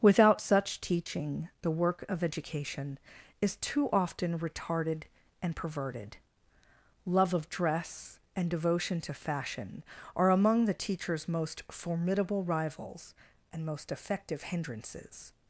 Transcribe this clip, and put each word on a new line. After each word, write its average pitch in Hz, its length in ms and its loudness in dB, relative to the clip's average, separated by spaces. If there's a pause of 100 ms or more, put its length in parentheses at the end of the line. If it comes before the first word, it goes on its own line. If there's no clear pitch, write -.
Without 214 400 10
such - 400 2
teaching, 160 680 -2 (120)
the 170 80 0
work 170 400 2
of 170 140 -2
education 143 760 -4 (420)
is 202 180 0
too - 360 -2
often 175 460 0
retarded 160 640 -2 (380)
and 170 140 -2
perverted. 135 640 -6 (880)
Love 180 280 4
of 165 160 -2
dress, - 680 -4 (160)
and 175 140 0
devotion 170 520 0
to 156 120 -8
fashion, - 720 -6 (340)
are 185 140 6
among 214 340 6
the 208 100 2
teacher's - 540 -4
most 165 420 -2
formidable 185 760 0
rivals 165 720 -4 (380)
and 160 140 -6
most 156 240 -6
effective - 540 -6
hindrances. - 880 -8 (160)